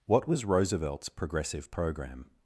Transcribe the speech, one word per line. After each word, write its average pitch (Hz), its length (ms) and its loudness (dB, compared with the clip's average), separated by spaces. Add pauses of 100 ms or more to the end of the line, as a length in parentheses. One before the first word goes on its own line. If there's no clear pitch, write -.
What 120 200 4
was 147 160 0
Roosevelt's 92 680 2
progressive 78 600 -4
program? 69 640 -6 (140)